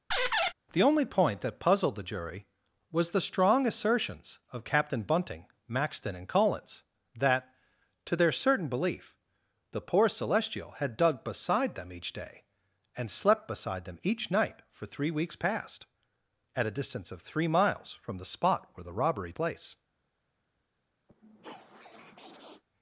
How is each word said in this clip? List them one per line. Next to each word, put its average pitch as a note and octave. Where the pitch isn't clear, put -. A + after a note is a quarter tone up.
The E3+
only D4
point B2
that A#2
puzzled E3+
the G2+
jury F2+
was E3
the G3
strong A3
assertions -
of A#2
Captain D3
Bunting, G2+
Maxton, A#2+
and F2+
Collins, -
that, C3
to F3
their E3
certain A3+
belief, B2+
the A2
poor G#3
Celestial C3
had B2
dug D#3+
beside G3
them F2+
each F2
day, -
and A#2
slept -
beside F#2+
them F2
each A3+
night G3
for -
three C#3+
weeks D#3+
past, -
at A#2+
a G#2+
distance A#2+
of F2+
three D#3+
miles F3
from -
the F2+
spot -
where F2
the E2+
robbery A2
place. -